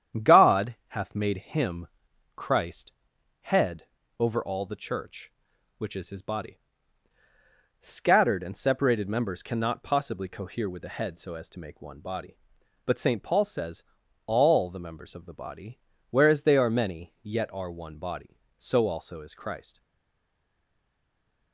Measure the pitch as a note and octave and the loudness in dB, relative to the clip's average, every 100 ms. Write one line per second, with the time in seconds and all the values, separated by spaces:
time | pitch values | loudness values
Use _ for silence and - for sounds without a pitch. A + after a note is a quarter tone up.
0 | _ A2+ G#2+ F3 D#3+ G2 A2 - _ A2 | _ -2 8 10 10 6 0 -8 _ -8
1 | F#2+ G#2 G#2 F#2 - D#3 A2 E2+ F2 _ | -4 -2 0 -2 -4 -2 -2 -2 -10 _
2 | _ _ _ - - B2+ E2+ - - _ | _ _ _ -16 0 0 0 -10 -18 _
3 | _ _ _ _ - F#3+ G2 E2+ - _ | _ _ _ _ 2 2 2 -2 -16 _
4 | _ - A#2+ A2 - F#2+ G2 G#2 - B2 | _ -2 0 0 -4 -6 -6 -8 -6 -6
5 | - - - _ _ _ _ _ G#2+ G2 | -6 -16 -20 _ _ _ _ _ -6 -6
6 | F2 G2 - G#2+ - - _ _ _ _ | -8 -10 -6 -6 -6 -16 _ _ _ _
7 | _ _ _ _ _ _ _ _ - - | _ _ _ _ _ _ _ _ -8 -4
8 | - G3 D#3+ F#2+ F2 - C3+ C3 C#3 A2 | 4 6 6 0 -4 -2 0 2 2 2
9 | G2 A2 G#2+ F2 - A#2 A2+ - - C#3+ | 0 -2 -2 -6 -6 -2 -2 -4 0 0
10 | - F#2+ F#2+ - F#2 - G#2 F2 F2 - | 0 -6 -6 -8 -8 -4 -4 -6 -10 -6
11 | G#2+ E2 F#2+ E2 D#2 F#2 D2+ - D2 D2 | -6 -6 -10 -10 -10 -12 -14 -14 -16 -12
12 | F#2 F#2 - _ _ _ _ _ - B2 | -8 -8 -10 _ _ _ _ _ -2 0
13 | C#3+ A2 - F3+ G3+ - E2 E2+ _ _ | 0 -2 0 0 0 -4 -8 -12 _ _
14 | _ _ - A2+ D3 C#3+ F2+ F2+ F2 D#2+ | _ _ -2 4 6 4 0 -6 -10 -12
15 | - - F2 D#2 C2 D#2 G2+ - _ _ | -14 -16 -14 -12 -12 -12 -16 -18 _ _
16 | _ B2 D3+ D3+ - C#3+ A#2+ A#2 G#2 E2 | _ 4 6 6 4 4 4 2 -2 -6
17 | F2 _ G#2 A2 G#2+ F#2+ F2+ E2+ D#2+ D#2 | -14 _ -6 -4 -4 -6 -8 -8 -12 -8
18 | F2+ D#2 - _ _ _ - B2+ G#2+ F2+ | -8 -8 -12 _ _ _ 0 2 2 -2
19 | - E2+ D2+ - A2 E2 - - _ _ | -8 -14 -14 -12 -10 -10 -14 -20 _ _
20 | _ _ _ _ _ _ _ _ _ _ | _ _ _ _ _ _ _ _ _ _
21 | _ _ _ _ _ | _ _ _ _ _